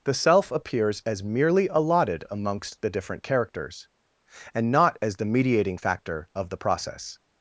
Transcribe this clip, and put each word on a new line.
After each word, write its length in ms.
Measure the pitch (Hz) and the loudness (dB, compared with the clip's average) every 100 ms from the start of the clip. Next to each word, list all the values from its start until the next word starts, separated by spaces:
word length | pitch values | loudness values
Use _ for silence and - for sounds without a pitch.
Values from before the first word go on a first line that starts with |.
The 100 | - | -2
self 380 | 135 165 185 - | 2 6 4 4
appears 520 | 120 - 123 107 104 - | -6 -2 0 0 0 -4
as 160 | 104 | -4
merely 460 | 101 117 156 185 190 | -2 0 4 4 2
allotted 560 | 151 156 170 123 82 - | 0 2 2 2 -2 -6
amongst 520 | 104 104 101 - - | -4 -4 -4 -8 -6
the 80 | 107 | -4
different 320 | 101 - 98 | -4 -6 -10
characters, 640 | - 135 113 90 67 - - _ _ _ _ - - | -2 0 0 -6 -10 -12 -20 _ _ _ _ -20 -8
and 180 | 117 117 | -2 2
not 260 | 139 170 - | 4 4 2
as 160 | 110 101 | -4 -2
the 80 | 107 | 0
mediating 520 | 123 131 113 95 | 0 2 2 0
factor 540 | 90 101 90 - 80 87 | -2 -2 -2 -4 -8 -8
of 160 | 98 92 | -10 -8
the 60 | 92 | -4
process. 600 | 104 87 - - - - _ _ | -2 -2 -4 -12 -16 -18 _ _